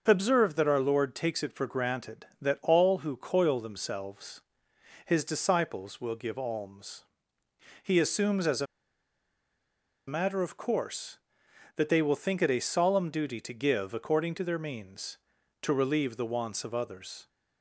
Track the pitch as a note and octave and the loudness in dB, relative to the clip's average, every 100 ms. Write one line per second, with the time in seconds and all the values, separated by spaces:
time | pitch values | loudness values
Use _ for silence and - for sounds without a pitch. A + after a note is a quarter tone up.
0 | - F#3+ G3 C4 G#3 D3+ D3 C#3+ C3 C#3+ | 6 4 4 4 4 4 4 4 4 2
1 | C#3 - E3+ D#3+ D3 - B2+ C3 B2 B2+ | 2 0 -4 -2 -6 -4 -4 -2 -2 -2
2 | A2+ A2 - _ C#3 C#3+ - E3 F#3 F#3 | -8 -16 -18 _ -2 0 4 6 6 2
3 | D3+ B2+ - F#3 E3+ C3 A2 G2+ - G2+ | -2 -6 0 2 4 2 -4 -8 -6 -6
4 | G2 G2 - - _ _ _ _ - - | -8 -12 -18 -18 _ _ _ _ -20 -20
5 | - E3 - D3+ - F3 E3 G2+ F#2+ - | 0 0 0 -2 2 2 2 -6 -10 -8
6 | A#2+ A2+ A#2 G#2+ B2+ A2 G2 G2 G2+ - | -6 -4 -6 -4 -4 -6 -8 -14 -18 -18
7 | _ _ _ _ _ _ - - - F3+ | _ _ _ _ _ _ -20 -16 2 4
8 | D3+ - G3+ G3 E3 B2 C#3 _ _ _ | 4 2 0 2 0 0 -4 _ _ _
9 | _ _ _ _ _ _ _ _ _ _ | _ _ _ _ _ _ _ _ _ _
10 | - D#3 F#3+ F#3+ F3+ - - F3 G#2 - | -8 -2 -2 0 -2 -4 -2 -2 -2 -8
11 | - - _ _ _ - - - D3+ E3 | -12 -18 _ _ _ -20 -14 -4 2 4
12 | D3+ C#3 - F#3 E3 B2 - F3+ F3 G3 | 4 0 0 0 2 2 0 2 4 2
13 | E3+ D#3 D3 A#2 - A#2 C#3 A#2 G2 A2 | 0 -4 -4 -6 -10 -2 2 2 0 -6
14 | - D#3 E3+ E3+ F3 E3+ D#3 A#2+ F#2+ F#2+ | 0 0 0 -6 -4 -4 -6 -10 -12 -14
15 | - - _ _ _ _ - C3+ C3+ D3+ | -14 -16 _ _ _ _ -2 2 2 2
16 | C3+ A2 A#2 A#2+ A2+ G2+ A2+ A#2 A#2 F#2+ | 0 -4 -4 -2 -4 -6 -6 -4 -4 -10
17 | - - - _ _ _ | -14 -16 -20 _ _ _